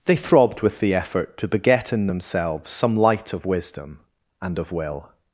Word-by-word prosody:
They 180 - +4
throbbed 125 -6 +3
with 105 -1 -1
the 100 -3 +1
effort 90 - -4
to - - -4
beget 125 +4 +2
in 105 -4 -1
themselves 85 -4 -1
some 115 -3 +3
light 110 0 +2
of - - -7
wisdom 80 -6 -4 0.4
and 90 -2 -7
of 85 +1 -6
will. 75 -4 -8
95 Hz, 180 wpm, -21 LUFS, 85-110 Hz, 0.4 s, They